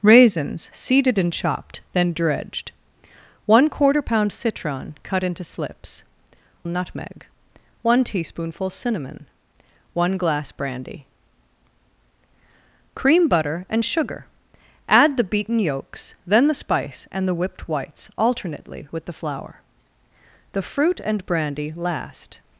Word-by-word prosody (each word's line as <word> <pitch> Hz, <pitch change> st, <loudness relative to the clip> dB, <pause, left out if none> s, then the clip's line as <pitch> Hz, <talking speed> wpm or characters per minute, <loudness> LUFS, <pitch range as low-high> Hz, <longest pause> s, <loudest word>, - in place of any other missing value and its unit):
raisins, 215 Hz, -, +7 dB
seeded 260 Hz, -3 st, +4 dB
and 175 Hz, -2 st, +2 dB
chopped, -, -, -3 dB
then 175 Hz, -1 st, +2 dB
dredged. 165 Hz, -2 st, -2 dB, 0.7 s
One 230 Hz, +8 st, +7 dB
quarter 290 Hz, 0 st, +3 dB
pound 215 Hz, -5 st, +1 dB
citron 155 Hz, -, -3 dB
cut 185 Hz, -1 st, -2 dB
into 180 Hz, -1 st, -3 dB
slips. -, -, -5 dB, 0.6 s
Nutmeg. 175 Hz, +1 st, -6 dB, 0.6 s
One 240 Hz, +2 st, +4 dB
teaspoonful 170 Hz, -2 st, -4 dB
cinnamon. 155 Hz, -, -4 dB, 0.7 s
One 175 Hz, +2 st, +1 dB
glass 150 Hz, -5 st, -1 dB
brandy. 130 Hz, 0 st, -7 dB, 1.9 s
Cream 320 Hz, +5 st, +5 dB
butter 165 Hz, -, 0 dB
and 225 Hz, +1 st, +1 dB
sugar; 310 Hz, +7 st, -2 dB, 0.6 s
add 290 Hz, -3 st, +7 dB
the 240 Hz, -, +4 dB
beaten 210 Hz, +4 st, -1 dB
yolks, 145 Hz, -9 st, -2 dB
then 220 Hz, +10 st, +6 dB
the 310 Hz, -, +3 dB
spice 290 Hz, -, -2 dB
and 190 Hz, -1 st, -2 dB
the 180 Hz, -, +1 dB
whipped 180 Hz, +1 st, -5 dB
whites 150 Hz, -1 st, -4 dB
alternately 195 Hz, -, -2 dB
with 165 Hz, -1 st, -7 dB
the 175 Hz, -, -7 dB
flour; 150 Hz, -3 st, -8 dB, 0.9 s
the 195 Hz, -, -1 dB
fruit 325 Hz, +5 st, 0 dB
and 210 Hz, -3 st, -2 dB
brandy 150 Hz, -3 st, -2 dB
last. 175 Hz, -1 st, -6 dB
185 Hz, 115 wpm, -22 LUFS, 160-230 Hz, 1.9 s, raisins